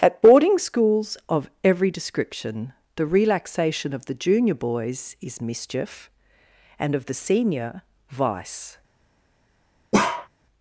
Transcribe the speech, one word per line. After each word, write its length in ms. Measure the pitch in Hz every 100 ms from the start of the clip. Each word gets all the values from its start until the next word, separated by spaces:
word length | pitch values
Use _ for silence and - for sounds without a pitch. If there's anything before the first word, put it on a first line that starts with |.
At 160 | 180 -
boarding 380 | 220 269 330 370
schools 580 | - 240 220 214 214 - -
of 220 | 160 - _
every 280 | 190 180 190
description, 800 | 180 - - 120 - 110 110 127 _ _
the 100 | -
relaxation 880 | 156 190 220 190 - - 160 - 147
of 120 | 135
the 100 | -
junior 400 | 117 180 214 240
boys 600 | 143 120 117 117 127 - -
is 220 | 123 -
mischief; 680 | 117 117 - 127 202 - - _ _ _ _ _ _ _
and 160 | 147
of 120 | 143 120
the 60 |
senior, 680 | 131 - 202 233 139 117 185 _ _ _
vice. 680 | 131 131 92 80 - - - _ _ _ _ _ _ _ _ _ _ _ - - - - _ _ _